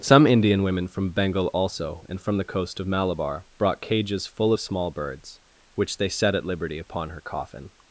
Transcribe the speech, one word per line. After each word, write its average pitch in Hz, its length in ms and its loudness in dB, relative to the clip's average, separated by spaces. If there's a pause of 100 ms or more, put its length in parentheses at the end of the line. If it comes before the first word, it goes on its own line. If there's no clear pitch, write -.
Some 143 220 8
Indian 107 380 6
women 92 240 0
from 95 240 -4
Bengal 95 420 0
also, 85 560 -4
and 95 100 -8
from 104 180 -2
the 98 60 -2
coast - 360 -6
of 92 80 -6
Malabar, 87 600 -2 (120)
brought 98 240 0
cages 101 460 -2
full 110 260 0
of 110 100 2
small 90 300 -4
birds, 73 500 -10 (340)
which 101 220 -2
they 98 140 -2
set 101 240 2
at 92 100 -2
liberty 82 320 -6
upon 82 320 -8
her 82 120 -14
coffin. 71 500 -10 (200)